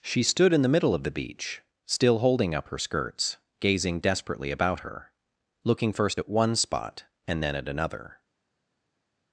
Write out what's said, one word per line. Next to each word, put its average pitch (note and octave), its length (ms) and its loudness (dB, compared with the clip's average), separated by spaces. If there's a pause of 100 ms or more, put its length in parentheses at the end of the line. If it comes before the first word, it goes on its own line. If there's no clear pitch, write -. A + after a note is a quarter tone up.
She - 220 0
stood F3+ 280 4
in D3+ 120 4
the B2+ 60 4
middle C#3+ 260 4
of C#2 80 -4
the D2 80 -2
beach, - 500 -8 (240)
still A#2+ 340 4
holding A#2 360 2
up C#2 140 -4
her C#2 100 -8
skirts, - 580 -4 (240)
gazing F2+ 400 0
desperately D#2+ 500 -2
about F2 300 -2
her, - 320 -14 (520)
looking A2+ 280 0
first G#2 300 0
at - 100 -6
one A2+ 300 2
spot - 480 -6 (220)
and D#2+ 160 -2
then D2 120 -2
at C2+ 140 -6
another. D#2 500 -6 (1120)